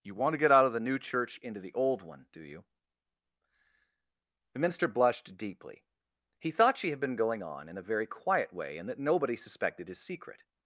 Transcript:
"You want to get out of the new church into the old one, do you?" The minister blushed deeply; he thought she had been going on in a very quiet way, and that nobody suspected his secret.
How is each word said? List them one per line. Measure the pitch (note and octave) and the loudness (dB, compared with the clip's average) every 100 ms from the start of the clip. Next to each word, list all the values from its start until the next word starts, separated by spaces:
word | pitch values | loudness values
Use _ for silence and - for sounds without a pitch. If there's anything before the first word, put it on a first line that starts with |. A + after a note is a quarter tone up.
"You | G2+ | -12
want | G2 C3+ | -2 -2
to | D#3 | 2
get | D3+ | 8
out | C3+ | 8
of | C3 | 8
the | A2+ | 2
new | A#2+ C3+ | -2 -2
church | - B2 A#2+ - | -2 -2 -2 -8
into | A#2+ G#2 | -10 -10
the | F#2 | -8
old | - C3 A#2+ | -2 0 -2
one, | E2+ C#2+ C2 | -8 -18 -20
do | E2 | -18
you?" | D2 D#2 _ _ _ _ _ _ _ _ _ _ _ _ _ _ _ _ _ _ _ | -16 -16 _ _ _ _ _ _ _ _ _ _ _ _ _ _ _ _ _ _ _
The | B2+ | -2
minister | E3+ E3 - | 0 2 0
blushed | A2 B2 - - F#2 | 6 4 4 -10 -10
deeply; | G#2+ F2+ C2 - _ _ _ _ _ _ | -10 -10 -16 -18 _ _ _ _ _ _
he | D#3+ | -6
thought | D#3 A#3 C4 | 4 4 4
she | F#3 | -4
had | C#3+ | -2
been | C3+ | -2
going | A2+ A2+ A2+ | 0 0 0
on | E2+ C#2+ D2+ | -6 -10 -10
in | F#2 | -12
a | |
very | F#2 G#2+ A2 | -2 -2 -2
quiet | - F3+ F#3 G#2 | -4 0 0 0
way, | F2+ C#2+ D#2 | -6 -8 -8
and | G2 | -8
that | B2 | -4
nobody | C#3 F3 C3+ | 0 2 0
suspected | - - - F#2 - F2 | -4 -8 -4 -4 -4 -12
his | F#2 | -10
secret. | - - - - _ _ | -10 -10 -12 -20 _ _